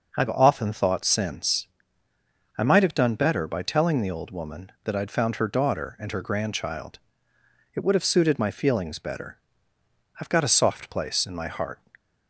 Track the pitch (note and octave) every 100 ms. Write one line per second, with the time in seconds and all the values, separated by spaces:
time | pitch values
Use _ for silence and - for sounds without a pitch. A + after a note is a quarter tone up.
0 | _ - B2 G2 C3+ - G#2+ G#2+ F#2+ F#2
1 | - - F#2 - - - - _ _ _
2 | _ _ _ _ _ - A#2 F3+ F#3+ -
3 | B2 A2 D3 A#2+ D#2+ E2+ F2+ D3+ E3+ C#3+
4 | G2 E2 D#2+ F2+ D#2 D2+ F#2 _ - G2+
5 | G2+ - A2+ A2 A2 B2 C#3 F2+ C#2 -
6 | G#2 G2 - G#2 G#2+ - D#2+ D#2 - -
7 | _ _ _ _ _ _ _ - F3+ G3
8 | - F3+ D#3+ C#3 G#2+ - C#3 A#2 E2+ -
9 | D2+ C2 - - _ _ _ _ _ _
10 | _ - - E3+ C#3 - A2 - - F#2+
11 | D2+ - - F2 D#2+ - D2 B1+ _ _
12 | _ _